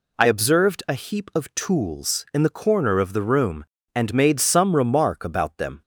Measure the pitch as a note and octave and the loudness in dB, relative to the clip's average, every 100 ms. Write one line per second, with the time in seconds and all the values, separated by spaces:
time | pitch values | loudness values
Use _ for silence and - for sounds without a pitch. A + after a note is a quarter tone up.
0 | _ - A#2+ G#2 G#2+ E3 G3 E3+ - C3+ | _ 2 2 4 4 4 4 -2 -6 -8
1 | - G#3 G3+ E3 - - - F3 F#2+ C#2+ | -6 -8 -4 -6 -6 -10 -2 -2 -2 -4
2 | C2+ - - C#3+ D#3 - G#3+ G#3+ B2+ F#2+ | -6 -6 -4 0 0 0 0 0 2 0
3 | F#2+ G#2 G#2 C#3 A2+ D#2 - _ _ A#2+ | 0 -2 0 0 0 -4 -14 _ _ -4
4 | A2+ B2 C#3+ D3 - F3 F#3+ D#3+ A#2+ C#3 | -2 2 2 2 2 2 2 2 2 2
5 | C#3 - F2 E2+ D#2 - D2 D2+ | 0 -2 -6 -4 -4 -4 -8 -8